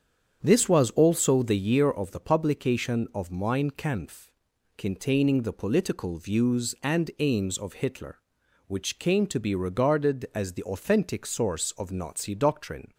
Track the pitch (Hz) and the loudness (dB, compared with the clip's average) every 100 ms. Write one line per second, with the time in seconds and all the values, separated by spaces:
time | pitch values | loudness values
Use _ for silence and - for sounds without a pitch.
0 | _ _ _ _ 135 233 - 160 117 - | _ _ _ _ 4 4 6 4 4 6
1 | 160 165 - 131 117 101 98 127 143 - | 4 6 2 2 2 0 2 2 2 0
2 | 95 - - 160 156 143 127 120 - 117 | -6 -8 0 2 2 0 0 0 0 -2
3 | 110 101 90 90 104 131 147 - 156 113 | -2 -6 -6 -4 -2 0 -2 -4 -4 -4
4 | 71 - - _ _ _ _ - 104 92 | -6 -16 -20 _ _ _ _ -6 -6 -4
5 | - 135 139 135 110 - 98 131 - - | 0 2 4 2 -2 -4 0 0 0 -4
6 | 92 82 95 107 123 123 117 - 139 170 | -6 -6 -2 2 2 0 -2 -6 -2 -2
7 | 151 - 147 110 95 95 98 - 131 - | -2 -2 0 0 -2 -4 -8 -4 -6 -4
8 | 71 - _ _ _ _ _ 95 - - | -14 -16 _ _ _ _ _ -6 -6 -4
9 | 175 196 196 123 104 95 92 92 131 151 | 0 2 2 0 0 0 -2 0 2 2
10 | 143 139 - 110 95 90 95 95 - 214 | 0 -2 -6 -6 -4 -6 -6 -6 2 2
11 | - 110 - - 110 80 - - 92 92 | 2 -6 -6 -2 -2 -2 -6 -6 -6 -6
12 | 80 - - 101 143 151 - 67 - | -6 -8 -8 0 0 0 -12 -14 -14